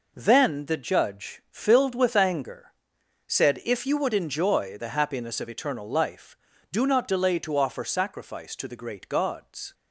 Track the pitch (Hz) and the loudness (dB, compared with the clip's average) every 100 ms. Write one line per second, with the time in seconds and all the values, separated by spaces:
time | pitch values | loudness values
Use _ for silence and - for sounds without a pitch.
0 | _ - 120 262 240 143 147 156 127 180 | _ -4 4 6 6 0 -4 -4 0 0
1 | 110 101 - - _ - - 240 269 240 | 0 -4 -16 -16 _ -4 6 6 6 2
2 | 247 214 190 170 117 87 - _ _ _ | 2 4 2 0 -6 -12 -20 _ _ _
3 | _ _ _ - 151 127 - 240 269 294 | _ _ _ 4 4 4 -2 -2 0 0
4 | 277 214 165 131 190 156 98 104 113 139 | 2 0 -2 0 2 2 -2 -8 -4 -2
5 | 147 131 117 - 117 113 151 123 104 143 | -2 -2 -6 -8 -8 -6 -6 -6 -2 0
6 | 123 87 - - _ _ _ 202 269 262 | 0 -4 -20 -20 _ _ _ -2 0 0
7 | 196 185 185 175 160 143 135 - 113 - | 0 0 2 0 0 0 0 -2 -4 -2
8 | 196 - - 95 82 - 127 117 117 101 | -4 -6 -10 -10 -10 -10 -10 -8 -10 -10
9 | - 147 185 80 _ - - _ _ | -4 -2 -2 -4 _ -16 -16 _ _